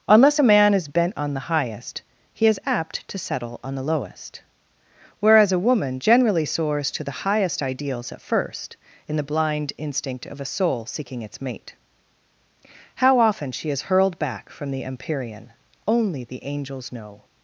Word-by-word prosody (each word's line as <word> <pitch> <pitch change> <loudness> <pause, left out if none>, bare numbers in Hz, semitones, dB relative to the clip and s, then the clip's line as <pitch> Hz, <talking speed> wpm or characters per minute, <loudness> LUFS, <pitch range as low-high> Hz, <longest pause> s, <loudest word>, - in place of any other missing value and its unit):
Unless 275 +8 +8
a 290 - +4
man 210 -2 +7
is 180 -6 0
bent 170 +6 +1
on 145 -1 -2
the 135 +5 -6
highest, 125 -10 -2 0.3
he 225 - +3
is 215 -3 +3
apt 160 - -2
to 195 - -6
settle 120 -8 -5
on 135 +1 -6
the 130 - -5
lowest 155 -1 -5 0.8
whereas 215 -2 +7
a 180 - +2
woman 185 - +1
generally 215 - +4
soars 150 -2 -1
to 155 - -5
the 140 +7 -6
highest 200 -6 +1
ideals 130 -2 -4
at - - -12
first - - -3 0.3
in 150 - -3
the 150 - 0
blind 150 -1 -1
instinct 140 -4 -5
of 140 - -12
a 140 - -6
Soul 135 - -1
seeking 130 -3 -7
its 110 +4 -11
mate 130 -3 -8 1.2
how 260 -1 +5
often 200 - +2
she 150 +5 -5
is 140 -1 -2
hurled 190 -1 +2
back 130 -10 -5
from 140 -2 -7
the 130 -2 -5
empyrean 125 -4 -6 0.3
only 210 - +1
the 125 +1 -11
angels 135 -3 -6
know! 105 -3 -12
145 Hz, 170 wpm, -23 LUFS, 130-195 Hz, 1.2 s, Unless